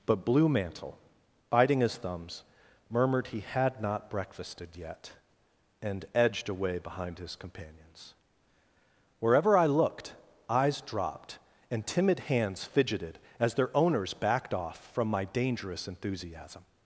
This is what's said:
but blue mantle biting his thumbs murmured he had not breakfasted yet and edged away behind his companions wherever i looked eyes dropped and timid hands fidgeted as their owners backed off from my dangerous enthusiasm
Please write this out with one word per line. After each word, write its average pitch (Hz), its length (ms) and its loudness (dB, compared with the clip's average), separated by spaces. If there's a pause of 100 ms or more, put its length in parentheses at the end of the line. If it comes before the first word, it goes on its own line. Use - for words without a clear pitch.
but 107 200 2
blue 147 240 6
mantle 90 480 -2 (520)
biting 131 320 4
his 117 140 2
thumbs 87 480 -10 (460)
murmured 127 380 2
he 110 140 -8
had 127 400 -2
not 104 280 -4
breakfasted 90 680 -10
yet 82 360 -14 (680)
and 98 320 -6
edged 120 360 2
away 92 300 -2
behind 87 400 -8
his 87 160 -12
companions 80 800 -18 (1040)
wherever 151 380 6
i 170 80 6
looked 143 500 0 (340)
eyes 135 320 2
dropped - 580 -6 (300)
and 110 180 -4
timid 180 320 2
hands 113 460 -2
fidgeted 95 540 0 (200)
as 120 140 2
their 127 220 0
owners 139 380 2
backed 110 400 -2
off 87 400 -8
from 117 140 0
my 101 180 0
dangerous 107 600 -4
enthusiasm 87 760 -10 (200)